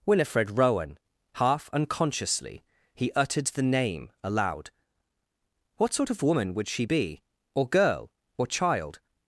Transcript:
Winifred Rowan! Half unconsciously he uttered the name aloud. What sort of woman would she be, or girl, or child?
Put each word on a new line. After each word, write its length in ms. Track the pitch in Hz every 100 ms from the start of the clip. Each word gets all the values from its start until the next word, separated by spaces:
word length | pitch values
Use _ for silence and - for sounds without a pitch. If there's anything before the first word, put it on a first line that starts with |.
Winifred 520 | - 202 151 120 101 104
Rowan! 400 | 127 101 76 71 _ _ _
Half 340 | - 123 147 -
unconsciously 920 | 147 151 - 160 - 98 - - - _ _ _
he 180 | - 123
uttered 320 | - 139 - 135
the 140 | -
name 500 | 131 131 120 80 60 _
aloud. 480 | 95 107 98 73 - _ _ _ _ _ _ _ _ _ _ _
What 160 | 233
sort 160 | - 277
of 140 | 226
woman 300 | 143 160 95
would 140 | 92 104
she 180 | -
be, 380 | 117 156 92 76 _ _ _
or 140 | - 131
girl, 440 | 180 185 78 57 _ _ -
or 100 | 123
child? 540 | - 180 120 76 - _ _